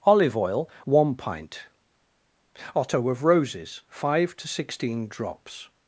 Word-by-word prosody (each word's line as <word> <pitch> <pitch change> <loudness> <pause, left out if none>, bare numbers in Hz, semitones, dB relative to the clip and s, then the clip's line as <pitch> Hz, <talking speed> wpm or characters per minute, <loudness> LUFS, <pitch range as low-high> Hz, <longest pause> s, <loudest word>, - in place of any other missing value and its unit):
Olive 200 - +6
oil, 155 +7 -1 0.2
one 145 -1 +5
pint; 80 -10 -10 1.1
otto 125 +1 0
of 130 +4 -3
roses, 165 -6 +2
five 160 +5 0
to 160 - -12
sixteen 115 -8 -5
drops. - - -10
145 Hz, 110 wpm, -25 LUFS, 120-160 Hz, 1.1 s, Olive